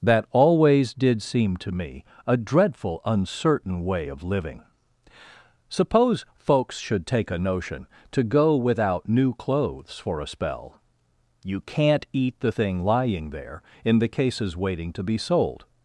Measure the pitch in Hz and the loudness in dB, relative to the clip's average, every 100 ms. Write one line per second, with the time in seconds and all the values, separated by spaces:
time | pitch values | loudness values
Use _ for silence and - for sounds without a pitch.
0 | - 113 - 123 151 165 156 143 123 - | 4 4 4 4 4 6 6 4 2 0
1 | 131 113 - 123 107 90 - 90 73 65 | 2 2 -2 0 0 -2 -4 -6 -8 -12
2 | _ - - 123 107 147 196 - 98 82 | _ -12 -2 -2 2 2 2 -2 -8 -6
3 | 107 110 95 - 160 147 95 90 87 90 | -2 0 -2 -2 0 0 -2 -6 -2 -4
4 | 76 69 87 98 80 - _ _ _ _ | -4 -8 -4 -4 -4 -12 _ _ _ _
5 | _ - - - _ _ _ - 185 220 | _ -20 -20 -20 _ _ _ -2 2 4
6 | 247 175 - _ - 139 123 - - 104 | 4 0 -4 _ 2 2 2 -10 -4 -4
7 | 78 120 101 87 95 92 - 71 - _ | 0 -2 0 -2 -2 -2 -4 -12 -14 _
8 | - - 113 147 156 147 123 110 101 85 | -6 -2 2 2 4 2 2 0 0 0
9 | - 117 131 123 - 139 117 67 - - | 0 2 2 0 -2 0 -2 -6 -14 -10
10 | 107 78 73 - 78 64 - _ _ _ | -6 -6 -6 -6 -6 -6 -12 _ _ _
11 | _ _ _ _ 95 98 - - 151 147 | _ _ _ _ -8 -8 -4 0 2 2
12 | - 135 127 - 120 - 101 90 92 120 | -2 -2 -2 -2 -4 0 -2 0 0 0
13 | 127 92 78 73 - - _ - 113 113 | 0 -4 -6 -10 -12 -16 _ -4 2 4
14 | 113 - 131 - 101 85 95 85 85 92 | 2 0 -2 -2 -6 -2 -4 -4 -6 -6
15 | 92 110 - 170 87 62 - _ | -4 -4 0 0 0 -4 -20 _